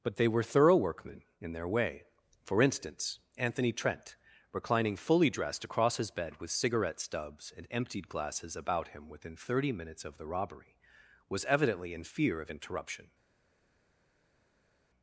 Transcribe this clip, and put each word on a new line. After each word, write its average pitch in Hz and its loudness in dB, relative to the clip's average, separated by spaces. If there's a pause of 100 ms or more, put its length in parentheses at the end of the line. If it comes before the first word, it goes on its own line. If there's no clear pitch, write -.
But 107 -2
they 117 6
were 113 4
thorough 156 8
workmen - -2 (160)
in 85 -6
their 82 -4
way. 95 0 (380)
For 98 2
instance: - 0 (180)
Anthony 120 0
Trent, - -4 (360)
reclining 110 2
fully 160 4
dressed 76 -4
across - 2
his 113 -2
bed 82 -6
with 85 -8
cigarette 110 0
stubs 76 -8
and 85 -14
emptied 117 -6
glasses 78 -6
about 82 -2
him 76 -16
within 80 -14
thirty 135 -2
minutes 80 -8
of 76 -12
the 80 -12
robbery, 90 -6 (500)
was 95 -2
evidently 113 2
in 82 -8
fear 92 0
of 80 -10
interruption. 82 -8 (1900)